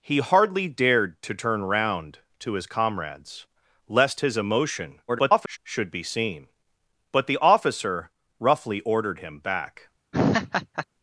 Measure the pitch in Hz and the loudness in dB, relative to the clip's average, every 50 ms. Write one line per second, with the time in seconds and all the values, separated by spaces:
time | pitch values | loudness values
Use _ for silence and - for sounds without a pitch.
0 | _ - 147 143 127 - 180 190 214 208 185 196 190 175 123 - 127 127 123 117 | _ 0 0 0 2 6 6 6 6 4 2 -4 -4 -4 -2 2 2 4 4 4
1 | 104 92 80 _ - - 107 - - 117 110 107 98 95 101 107 110 110 98 87 | 2 0 -6 _ -10 -10 -10 -6 -4 -4 -2 -2 -2 0 0 0 0 -2 -4 -6
2 | 78 76 - _ _ _ _ _ - 123 104 95 87 - - 113 113 113 104 92 | -8 -12 -18 _ _ _ _ _ -8 -6 -6 -6 -6 -6 -4 -2 -2 -2 -2 -4
3 | 80 76 69 71 76 - - - - _ _ _ _ _ _ _ _ _ 104 120 | -8 -10 -12 -14 -18 -18 -18 -20 -20 _ _ _ _ _ _ _ _ _ 4 4
4 | 135 135 - - 147 143 110 113 104 101 107 120 156 147 - - 85 71 67 _ | 4 4 2 -4 -4 -2 -2 -2 -2 0 0 0 0 -2 -6 -8 -10 -12 -14 _
5 | _ - 120 117 135 135 202 220 - - - - _ - - - 107 87 80 90 | _ -6 0 0 4 4 4 4 2 -4 -4 -4 _ -8 -6 -6 -6 -4 -6 -10
6 | 82 - - 113 113 110 87 73 67 _ _ _ _ _ _ _ _ _ _ _ | -10 -6 -4 -2 -2 -2 -4 -10 -16 _ _ _ _ _ _ _ _ _ _ _
7 | _ _ - 135 131 - 135 - 151 170 202 208 - 147 - - - 101 90 87 | _ _ 0 0 0 0 -2 4 6 6 6 6 4 -2 -2 -2 -4 -4 -4 -6
8 | 82 - _ _ _ _ _ _ 113 127 147 - - 120 104 101 - 113 110 113 | -8 -12 _ _ _ _ _ _ 2 2 2 2 0 -6 -6 -4 -2 0 0 0
9 | 107 104 87 - 90 80 76 73 _ 95 95 87 71 - _ - - _ _ _ | 0 -2 -6 -8 -12 -14 -16 -10 _ -6 -4 -4 -6 -10 _ -20 -20 _ _ _
10 | _ _ - - - - - 214 - - - 175 - _ _ - 147 _ _ _ | _ _ 0 2 2 2 2 0 -2 -2 -6 -6 -6 _ _ -10 -10 _ _ _